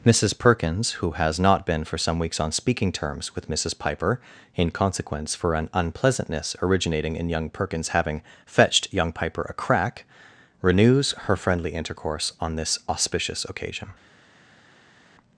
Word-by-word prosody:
Missus 115 -3 +6
Perkins, 115 -2 +3
who 90 -4 -3
has 80 +1 0
not 95 +1 +5
been 80 -3 -1
for 80 - -6
some 85 0 0
weeks 80 0 -2
on 75 0 -1
speaking 100 +3 0
terms 75 -3 -6
with - - -9
Missus - - -1
Piper - - -1 0.4
in 85 -2 +1
consequence 75 -5 -2
for 85 -2 -1
an 80 0 -2
unpleasantness 95 +9 0
originating 85 -4 +1
in 85 +2 -4
young 80 -2 -3
Perkins' 80 -1 -4
having 80 -2 0 0.2
"fetched" - - +5
young 80 0 0
Piper - - -4
"a - - -9
crack," - - 0 0.6
renews 115 +9 +6
her 100 - +2
friendly 90 -2 -1
intercourse 75 -1 -4
on 80 -2 -4
this 80 0 0
auspicious - - -1
occasion. - - -8
85 Hz, 150 wpm, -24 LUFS, 80-95 Hz, 0.6 s, Missus